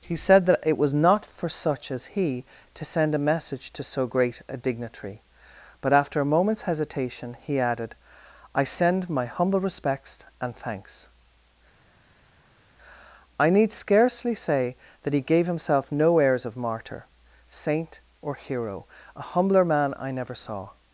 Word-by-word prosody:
He 170 - -7
said 190 +3 +7
that 180 - +4
it 155 -1 +2
was 145 -1 +1
not 175 +8 +4
for 170 - -8
such 150 -3 -1
as 130 - -4
he 140 -10 -2 0.3
to - - -10
send 155 0 +2
a 150 -1 -1
message 150 -4 -1
to 150 -4 -3
so 130 -1 0
great 125 -1 -1
a 135 - -8
dignitary, 115 -4 -8 0.6
but 135 0 0
after 145 +1 +3
a 145 0 -1
moment's 195 +8 +1
hesitation 135 - -5
he 140 0 -4
added, 120 -2 -3 0.6
"I 140 - +2
send 175 +5 +5
my 130 -5 -2
humble 185 +9 0
respects 140 -8 -2 0.2
and 125 -2 -6
thanks." 105 -5 -8 2.3
I 150 +3 +5
need 210 +3 +4
scarcely 235 +2 +4
say 130 -8 0 0.3
that 145 - -4
he 145 - +2
gave 165 +6 +1
himself 155 -5 0
no 160 +3 +3
airs 130 -3 +2
of 120 0 -9
martyr, 115 -2 -8 0.4
saint, 155 +2 -2 0.2
or 145 -3 -7
hero 115 -9 -8 0.3
a - - -13
humbler 185 +1 +2
man 145 -4 0
I 135 0 -8
never 125 -1 -8
saw. 100 -4 -6
145 Hz, 155 wpm, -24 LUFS, 125-170 Hz, 2.3 s, said